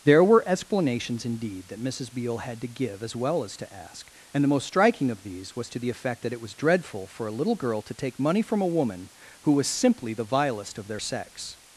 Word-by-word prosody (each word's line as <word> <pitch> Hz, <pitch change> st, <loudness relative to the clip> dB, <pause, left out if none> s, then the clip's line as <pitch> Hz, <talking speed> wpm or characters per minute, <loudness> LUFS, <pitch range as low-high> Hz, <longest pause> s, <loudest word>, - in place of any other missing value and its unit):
There 150 Hz, +3 st, +10 dB
were 230 Hz, +4 st, +9 dB
explanations 145 Hz, -, 0 dB
indeed 115 Hz, -6 st, -6 dB
that -, -, -12 dB
Missus 130 Hz, 0 st, -5 dB
Beale 120 Hz, -1 st, -4 dB
had 120 Hz, -3 st, -9 dB
to 125 Hz, -, -5 dB
give 120 Hz, -3 st, -6 dB
as 115 Hz, 0 st, -7 dB
well 130 Hz, +8 st, 0 dB
as 100 Hz, -, -10 dB
to -, -, -12 dB
ask, -, -, -15 dB, 0.2 s
and 140 Hz, -, +2 dB
the 140 Hz, 0 st, +5 dB
most 140 Hz, -4 st, +1 dB
striking 190 Hz, -, +4 dB
of 100 Hz, -4 st, -10 dB
these 95 Hz, +1 st, -12 dB
was 120 Hz, -, -6 dB
to 125 Hz, -, -6 dB
the 120 Hz, 0 st, -3 dB
effect 125 Hz, 0 st, -4 dB
that 120 Hz, -, -4 dB
it 125 Hz, -, -6 dB
was 115 Hz, -3 st, -11 dB
dreadful 150 Hz, -, +1 dB
for 110 Hz, +3 st, -8 dB
a 105 Hz, -, -6 dB
little 230 Hz, -, +1 dB
girl 115 Hz, -, -2 dB
to -, -, -11 dB
take 130 Hz, -3 st, -6 dB
money 155 Hz, +11 st, +3 dB
from 220 Hz, -1 st, 0 dB
a 185 Hz, -, +2 dB
woman 110 Hz, -, -1 dB, 0.3 s
who 155 Hz, -, +4 dB
was 140 Hz, -1 st, +4 dB
simply 145 Hz, -, +2 dB
the 120 Hz, -, -4 dB
vilest 120 Hz, -4 st, -1 dB
of 110 Hz, -3 st, -10 dB
their 105 Hz, -2 st, -7 dB
sex. -, -, -6 dB
125 Hz, 240 wpm, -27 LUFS, 115-150 Hz, 0.3 s, There